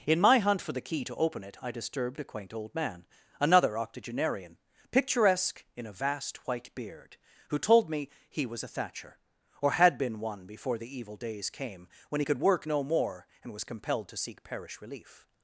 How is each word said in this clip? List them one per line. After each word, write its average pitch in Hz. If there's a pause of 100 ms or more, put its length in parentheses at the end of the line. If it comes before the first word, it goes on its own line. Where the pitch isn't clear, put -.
In 160
my 233
hunt 202
for 151
the 123
key 143
to 123
open 151
it 101
I 127
disturbed 123
a 147
quaint 104
old 110
man, 113 (340)
another 143
octogenarian, 113 (320)
picturesque 226 (120)
in 120
a 104
vast 139
white 123
beard, 92 (320)
who 147
told 214
me 151 (200)
he 147
was 113
a 127
thatcher, - (420)
or 139
had 165
been 113
one 104
before 110
the 123
evil 107
days 110
came 98 (180)
when 147
he 147
could 135
work 180
no 151
more 123 (160)
and 120
was 104
compelled 117
to -
seek -
parish -
relief. - (140)